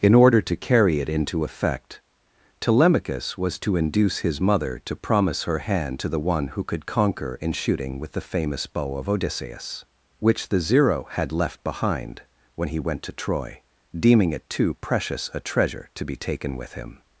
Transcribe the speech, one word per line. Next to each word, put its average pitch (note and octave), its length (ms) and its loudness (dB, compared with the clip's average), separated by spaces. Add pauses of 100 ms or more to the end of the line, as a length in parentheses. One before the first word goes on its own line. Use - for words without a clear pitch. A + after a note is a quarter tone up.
In G2+ 140 8
order B2 260 8
to - 140 -4
carry G2 440 2
it C#2 100 -4
into D#2 340 0
effect - 580 -4 (580)
Telemachus A2+ 800 2
was F2+ 220 -2
to G2+ 160 0
induce F2 440 2
his D2+ 220 -2
mother D#2 440 0
to - 100 -6
promise G2+ 480 0
her D#2+ 160 -2
hand D2+ 400 -2
to - 100 -4
the D#2 100 0
one D#2 300 0
who F#2+ 140 -6
could - 240 -6
conquer D#2 500 -2
in E2 160 -2
shooting C2+ 460 -2
with D2 140 -10
the - 140 -6
famous D2+ 380 -4
bow C#2 320 -6
of C2+ 100 -6
Odysseus, D2+ 760 -6 (320)
which - 320 2
the G2 100 2
zero F2+ 520 2
had D2+ 200 -2
left D#2+ 320 -2
behind C#2+ 600 -4 (320)
when E2 140 -4
he D#2+ 100 -2
went D2+ 240 -4
to - 80 -10
Troy, C2+ 500 -6 (360)
deeming G#2 340 6
it C#2+ 180 -8
too F#2 260 0
precious - 600 -6
a D2 40 -4
treasure - 540 -2
to - 100 -8
be C#2+ 120 -4
taken C#2 420 -6
with B1 160 -12
him. A1+ 280 -12 (180)